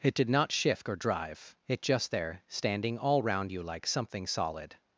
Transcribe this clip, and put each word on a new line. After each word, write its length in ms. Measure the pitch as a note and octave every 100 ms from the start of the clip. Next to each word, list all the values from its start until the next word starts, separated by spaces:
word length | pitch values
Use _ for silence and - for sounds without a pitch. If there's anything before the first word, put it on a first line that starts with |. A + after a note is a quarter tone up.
It 140 | C#3
did 140 | - A#2
not 220 | C#3 D3+
shift 380 | - D#3 A2 -
or 60 |
drive; 600 | F#2 A#2 F2 D#2+ D#2 - _ -
it 140 | B2+
just 280 | - B2+ -
there, 320 | G#2 D#2+ F2+ _
standing 500 | - A2 G2+ A2+ A#2
all 240 | C#3 C#3+
round 300 | A2+ G2 F#2+
you 120 | F#2
like 240 | E2 E2
something 420 | - C#3 A#2 G#2 F#2
solid. 500 | - E2 D#2+ D2+ - _